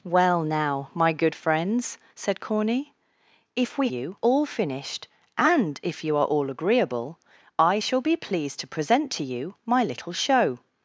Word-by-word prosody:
"Well, 180 -2 +4
now, 150 -3 -1
my 165 -1 +3
good 160 0 +1
friends," 185 +10 0 0.2
said 200 -2 -3
Corney, 230 +7 -1 0.6
"if 250 +2 -1
we 275 -3 +2
you 170 - -5
all 265 +6 +4
finished, 140 - -5 0.3
and 225 - +4
if 175 -2 -5
you 155 -1 0
are 145 - +4
all 145 -2 0
agreeable, 160 - 0 0.4
I 175 +6 +6
shall 255 +4 +1
be 320 +3 +2
pleased 160 - -4
to - - -6
present 235 - +1
to 155 - -2
you 130 +8 -7
my 245 +1 +4
little 175 -4 -6
show." 230 - +3
175 Hz, 160 wpm, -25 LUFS, 150-240 Hz, 0.6 s, I